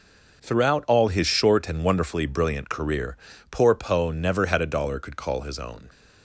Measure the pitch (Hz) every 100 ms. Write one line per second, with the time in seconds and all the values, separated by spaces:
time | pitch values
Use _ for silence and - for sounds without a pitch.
0 | _ _ _ _ - 117 127 147 - 120
1 | 110 92 82 - 110 107 - 80 85 92
2 | 85 85 76 69 80 71 - - 76 73
3 | 60 - - - _ - 120 - - 87
4 | 85 80 87 92 90 85 80 76 71 67
5 | - - - 64 71 69 60 58 62 _
6 | _ _